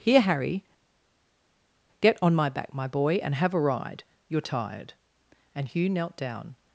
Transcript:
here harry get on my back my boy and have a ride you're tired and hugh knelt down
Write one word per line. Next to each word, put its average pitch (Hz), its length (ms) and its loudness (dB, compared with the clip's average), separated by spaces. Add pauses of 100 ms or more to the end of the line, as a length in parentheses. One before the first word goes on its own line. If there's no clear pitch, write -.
here 254 180 6
harry 165 420 0 (1400)
get - 200 6
on 170 140 4
my 147 140 2
back - 240 -8
my 135 140 -4
boy 147 360 0
and 139 120 -2
have 175 180 0
a 175 60 0
ride 131 440 -2 (240)
you're 156 140 -2
tired 104 500 -8 (640)
and 143 120 -6
hugh 175 220 -2
knelt 170 300 -4
down 123 380 -8 (180)